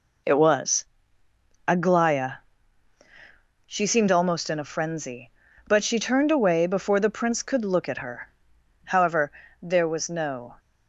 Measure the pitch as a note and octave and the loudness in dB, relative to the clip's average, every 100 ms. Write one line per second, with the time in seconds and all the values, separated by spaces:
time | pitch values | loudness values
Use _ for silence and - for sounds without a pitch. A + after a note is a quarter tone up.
0 | _ _ - C#3+ D#3 D3 - - - _ | _ _ 0 4 4 2 -2 -4 -6 _
1 | _ _ _ _ _ _ - F3+ F3 F3 | _ _ _ _ _ _ -2 0 2 4
2 | E3 C#3+ C3 C3 _ _ _ _ _ _ | 4 0 -4 -10 _ _ _ _ _ _
3 | _ - - _ _ _ _ - G#3 A#3 | _ -20 -20 _ _ _ _ -4 0 2
4 | G#3 F3 F3+ E3 - D#3 C#3+ - D#3+ D#3+ | 4 2 2 -2 -4 -6 -6 -6 -4 -6
5 | C3 B2 C#3 _ _ _ - G#3 - A3+ | -10 -14 -18 _ _ _ 0 0 2 -2
6 | G#3+ C4 D4 D#4 G3 E3 F3 F#3+ - G3+ | 0 0 2 2 2 2 0 0 0 0
7 | G#3 - A#3 A#3 - C4+ G3+ F3+ - B2+ | 0 -2 -4 -4 -2 -2 0 -2 -2 -8
8 | B2+ A#2+ - _ _ _ _ _ - F#3 | -10 -14 -18 _ _ _ _ _ -2 2
9 | F3 E3 C#3+ - - _ F3 F3+ E3 D#3+ | 2 2 -2 -6 -20 _ 0 0 2 -2
10 | E3 E3+ D3+ C3 A#2+ - _ _ | -6 -4 -4 -6 -12 -20 _ _